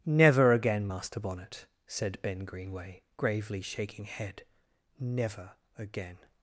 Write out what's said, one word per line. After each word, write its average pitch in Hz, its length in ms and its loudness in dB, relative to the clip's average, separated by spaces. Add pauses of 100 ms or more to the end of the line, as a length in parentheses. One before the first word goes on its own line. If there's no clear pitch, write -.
"Never 151 460 8
again, 110 360 2
Master 92 340 -6
Bonnet," 92 480 -10 (200)
said 101 360 -6
Ben 98 220 -6
Greenway, 95 580 -12 (140)
gravely 107 440 -2
shaking - 440 -8
head, - 400 -12 (560)
"never 120 520 -4 (240)
again!" 95 420 -10 (240)